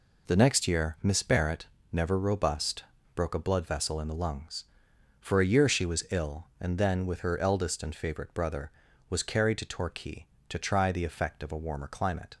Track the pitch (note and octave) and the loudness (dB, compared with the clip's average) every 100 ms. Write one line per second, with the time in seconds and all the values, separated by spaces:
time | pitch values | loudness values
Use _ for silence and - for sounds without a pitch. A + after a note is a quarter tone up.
0 | _ _ - F2+ C3+ - - E2 D#2+ - | _ _ 2 6 6 6 0 0 0 0
1 | G2 F#2+ - - D#2 E2 - _ _ E2+ | 0 0 2 2 2 -2 -8 _ _ -2
2 | F2+ F#2+ G2 G#2 D#2 D2+ - - - _ | 2 2 2 2 0 0 -4 -6 -14 _
3 | _ - E2+ E2 E2+ F#2+ E2+ D2+ - D#2 | _ -4 -2 -2 0 0 0 -4 -2 -4
4 | D#2 D#2+ E2+ C#2 D#2+ - - _ _ _ | -4 -2 -4 -4 -10 -14 -14 _ _ _
5 | - _ - G2 F#2+ B2 C#3+ - F2+ E2 | -20 _ 2 4 6 6 6 2 0 -2
6 | - F#2 D2+ D2 - _ F2+ F2+ G2+ F#2 | -2 -2 -2 -8 -14 _ -4 2 2 2
7 | F#2 E2+ F2+ E2+ F#2 G2 F2 - D#2 - | -2 -2 -2 0 0 2 -2 -4 -6 -6
8 | E2 D#2 - - E2 D2 D2 _ _ _ | -6 -6 -6 -4 -2 -4 -8 _ _ _
9 | _ - - A2 A2 A2 - - F2 - | _ -6 0 2 2 2 -6 -4 -4 -4
10 | D#2 D#2 - _ _ E2+ - G2 F#2+ F2 | -12 -12 -16 _ _ -8 0 2 2 2
11 | E2+ - D#2+ - D2+ D#2 D#2+ C#2+ C#2 - | -4 -2 -4 -4 -8 -6 -6 -6 -8 -4
12 | G2 E2 - - | -2 -2 -10 -20